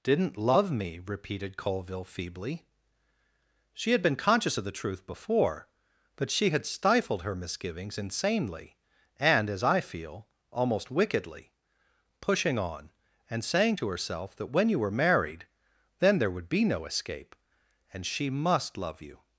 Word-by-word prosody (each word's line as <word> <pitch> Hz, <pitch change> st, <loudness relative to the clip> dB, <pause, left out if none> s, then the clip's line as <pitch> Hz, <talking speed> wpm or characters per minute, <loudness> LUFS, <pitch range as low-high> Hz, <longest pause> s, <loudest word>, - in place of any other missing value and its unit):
"Didn't 145 Hz, +6 st, +2 dB
love 130 Hz, -, +4 dB
me?" 95 Hz, -, -4 dB
repeated 100 Hz, -1 st, -7 dB
Colville 95 Hz, -1 st, -4 dB
feebly. 95 Hz, -, -8 dB, 1.1 s
"She 230 Hz, -, -2 dB
had 245 Hz, -, +5 dB
been 170 Hz, -5 st, +3 dB
conscious 200 Hz, -, +3 dB
of -, -, -3 dB
the 100 Hz, -1 st, -7 dB
truth 95 Hz, -1 st, -6 dB
before, 225 Hz, 0 st, 0 dB, 0.5 s
but -, -, -3 dB
she 205 Hz, -2 st, +4 dB
had 150 Hz, -3 st, 0 dB
stifled 195 Hz, -, +2 dB
her 105 Hz, -2 st, -4 dB
misgivings 90 Hz, +3 st, -7 dB
insanely, 105 Hz, -, -2 dB, 0.4 s
and, 105 Hz, -1 st, +5 dB
as 100 Hz, -2 st, -5 dB
I -, -, +4 dB
feel, 80 Hz, -3 st, -12 dB, 0.2 s
almost 120 Hz, -2 st, -1 dB
wickedly, 200 Hz, -, -1 dB, 0.7 s
pushing 195 Hz, -, +2 dB
on, 80 Hz, -5 st, -6 dB, 0.4 s
and 115 Hz, -1 st, -4 dB
saying 205 Hz, -, +4 dB
to 180 Hz, -, -3 dB
herself 95 Hz, +1 st, -5 dB
that -, -, -9 dB
when 190 Hz, +7 st, +5 dB
you 200 Hz, -6 st, +2 dB
were 100 Hz, -, 0 dB
married, 115 Hz, -, +2 dB, 0.5 s
then 190 Hz, +2 st, +6 dB
there 100 Hz, -, +2 dB
would 90 Hz, -1 st, -10 dB
be 220 Hz, -, +3 dB
no 210 Hz, -, +1 dB
escape, -, -, -5 dB, 0.6 s
and 95 Hz, -1 st, -10 dB
she 140 Hz, +9 st, -1 dB
must 145 Hz, 0 st, 0 dB
love 90 Hz, -5 st, -7 dB
you." 75 Hz, -, -17 dB
105 Hz, 150 wpm, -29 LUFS, -, 1.1 s, then